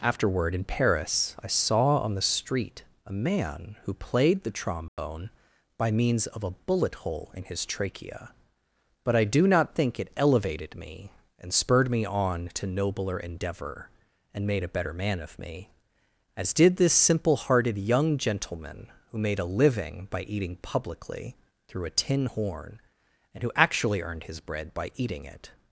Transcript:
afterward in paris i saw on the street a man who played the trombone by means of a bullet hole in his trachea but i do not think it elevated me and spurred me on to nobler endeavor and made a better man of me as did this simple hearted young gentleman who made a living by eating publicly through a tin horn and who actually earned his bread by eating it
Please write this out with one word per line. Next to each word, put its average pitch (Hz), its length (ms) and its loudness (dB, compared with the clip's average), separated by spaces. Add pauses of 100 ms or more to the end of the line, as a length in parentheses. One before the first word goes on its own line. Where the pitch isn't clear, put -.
afterward 92 540 2
in 90 80 -2
paris - 800 0
i 110 40 -10
saw 131 520 4
on 110 160 -2
the 95 80 -2
street - 600 -4 (220)
a - 80 -8
man 98 720 -2
who 98 100 -4
played 156 500 2
the - 80 -4
trombone 82 800 -6 (480)
by 117 140 0
means 117 360 2
of - 160 -8
a 92 120 -4
bullet 180 400 0
hole 82 400 -8
in 92 80 -10
his - 240 -8
trachea - 640 -8 (760)
but 117 100 2
i 113 100 6
do 135 220 4
not 180 280 4
think 131 240 0
it - 180 -6
elevated 101 580 2
me 87 360 -14 (280)
and 90 140 -8
spurred 127 380 4
me 113 120 2
on 92 520 -2
to - 100 -4
nobler 95 540 -2
endeavor 85 720 -8 (420)
and 101 140 -2
made 101 160 0
a 90 100 -6
better 87 200 -2
man 92 260 -2
of - 180 -12
me 85 320 -12 (680)
as - 180 -4
did 180 240 8
this 175 160 6
simple 165 420 4
hearted 120 420 2
young 131 400 2
gentleman 92 680 -4 (220)
who 113 100 -6
made 104 200 0
a 90 60 -2
living 95 640 2
by 95 140 -4
eating 98 400 -4
publicly - 720 -6 (320)
through 90 180 -6
a 80 60 -6
tin 139 340 2
horn 104 580 -4 (540)
and 110 80 -8
who 120 140 -2
actually 117 440 2
earned 85 240 -8
his 82 160 -10
bread 78 340 -8
by 85 220 -6
eating 95 280 -4
it - 260 -18 (220)